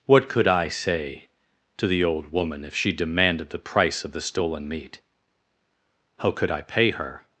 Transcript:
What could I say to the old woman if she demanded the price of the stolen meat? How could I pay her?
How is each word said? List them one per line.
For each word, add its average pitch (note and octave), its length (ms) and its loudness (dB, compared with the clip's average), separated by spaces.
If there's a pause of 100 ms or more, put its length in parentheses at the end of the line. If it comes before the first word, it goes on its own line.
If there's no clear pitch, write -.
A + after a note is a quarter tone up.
What C3 240 6
could A2+ 180 2
I F2+ 200 4
say D2+ 600 -4 (500)
to - 80 -2
the F2+ 180 2
old D#2 280 -2
woman D#2 340 -2
if D2 100 -14
she - 160 0
demanded E2 600 0
the - 80 -8
price - 440 0
of D2 100 -10
the D#2+ 80 -6
stolen D#2+ 460 -4
meat? D2+ 320 -10 (1200)
How G2 120 2
could - 180 -2
I D2+ 120 -4
pay A2+ 280 0
her? - 340 -8 (160)